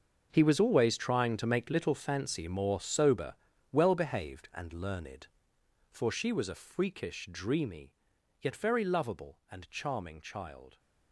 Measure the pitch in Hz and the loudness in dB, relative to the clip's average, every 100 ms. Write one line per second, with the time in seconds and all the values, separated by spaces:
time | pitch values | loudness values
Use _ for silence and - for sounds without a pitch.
0 | _ _ _ - 156 147 226 170 117 - | _ _ _ 6 6 6 6 6 6 2
1 | - 123 120 110 117 120 - 160 160 135 | 0 2 2 0 2 0 2 0 0 -2
2 | - 139 135 - 82 92 101 98 - - | -2 -4 -4 -6 -4 -2 0 0 -2 4
3 | 151 120 71 - _ _ _ 131 180 175 | 4 4 -2 -12 _ _ _ 4 4 4
4 | 156 110 76 67 - 85 87 85 98 92 | 0 -4 -6 -12 -14 -12 -10 -6 -4 -4
5 | 73 67 - _ _ _ _ _ _ - | -8 -14 -20 _ _ _ _ _ _ -4
6 | 117 - 233 202 95 - - - 190 - | -2 0 -2 -2 -4 -8 -10 -2 -2 -2
7 | 90 - - 85 95 160 131 82 69 _ | -8 -8 -12 -8 -2 0 0 -6 -16 _
8 | _ _ _ _ 135 - 214 240 190 180 | _ _ _ _ -8 -4 -2 0 0 0
9 | 123 87 73 - _ 92 87 - 147 127 | -2 -6 -12 -18 _ -16 -12 -8 -4 -4
10 | 82 80 - 104 85 65 65 _ _ _ | -6 -14 -12 -10 -10 -14 -20 _ _ _
11 | _ | _